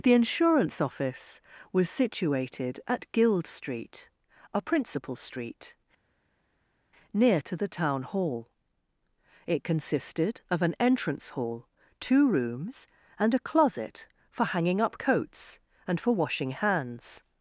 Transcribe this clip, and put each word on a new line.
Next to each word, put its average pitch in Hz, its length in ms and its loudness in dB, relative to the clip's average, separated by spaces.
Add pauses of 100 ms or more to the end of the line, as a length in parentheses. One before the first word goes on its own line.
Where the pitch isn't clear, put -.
The 247 100 6
insurance 240 680 4
office - 600 -6 (300)
was 185 160 2
situated 135 1000 -2
at - 240 -4
Guild 226 340 4
Street, - 640 -8 (420)
a 202 80 0
principal 202 560 -2
street, - 600 -10 (1400)
near 208 300 6
to - 120 -6
the 190 140 -2
Town 143 340 0
Hall. 131 460 -4 (1000)
It 165 160 0
consisted 160 760 -2 (100)
of 175 100 0
an 170 160 0
entrance 240 520 0
hall, 117 400 -6 (320)
two 277 280 4
rooms, 135 560 -2 (320)
and 220 160 2
a 254 60 2
closet - 680 0 (200)
for 226 180 0
hanging 180 340 2
up - 180 0
coats, - 640 -2 (280)
and 175 140 0
for 240 140 2
washing 143 360 -2
hands. 131 720 -4 (180)